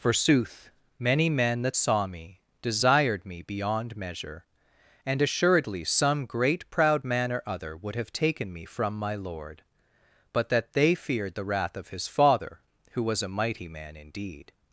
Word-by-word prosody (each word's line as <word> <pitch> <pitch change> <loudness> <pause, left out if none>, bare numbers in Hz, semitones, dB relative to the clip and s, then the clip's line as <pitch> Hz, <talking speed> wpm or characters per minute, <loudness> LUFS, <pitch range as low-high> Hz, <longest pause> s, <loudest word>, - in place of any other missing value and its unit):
Forsooth 120 +1 +2 0.3
many 135 +7 +3
men 120 -5 +1
that 130 +1 0
saw 105 -2 +3
me 90 +1 -14 0.2
desired 120 -3 +3
me 85 -2 -12
beyond 110 +3 -4
measure, 90 -4 -9 0.6
and 135 +1 -1
assuredly 145 - +3
some 145 - +4
great 125 +9 -1
proud 155 -3 +3
man 125 -1 -1
or 125 - -3
other 80 -4 -7
would 105 +6 -9
have 115 -3 -5
taken 155 - -1
me 85 -1 -12
from 105 -3 -4
my 105 0 -4
lord, 80 -6 -11 0.7
but 120 0 -1
that 115 -2 +1
they 150 +5 +5
feared 110 - -4
the 100 - -6
wrath 100 0 -2
of - - -11
his - - -5
father, - - +3 0.3
who 120 - -2
was 110 -2 0
a 100 - -5
mighty 105 -1 -3
man 75 -1 -13
indeed. 75 +2 -12
110 Hz, 165 wpm, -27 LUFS, 95-130 Hz, 0.7 s, they